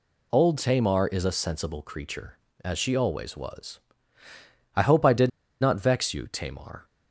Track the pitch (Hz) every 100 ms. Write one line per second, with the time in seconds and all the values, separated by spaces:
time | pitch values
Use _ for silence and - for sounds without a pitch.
0 | _ _ _ 123 170 147 123 131 107 95
1 | 98 95 92 - - 82 80 76 - 78
2 | 71 - 53 _ _ _ 92 87 - 127
3 | 117 65 - - 65 - - - _ _
4 | _ _ - - - _ _ - 113 156
5 | 139 120 127 _ _ _ 135 101 127 127
6 | - 73 - - 69 67 - - _ _
7 | _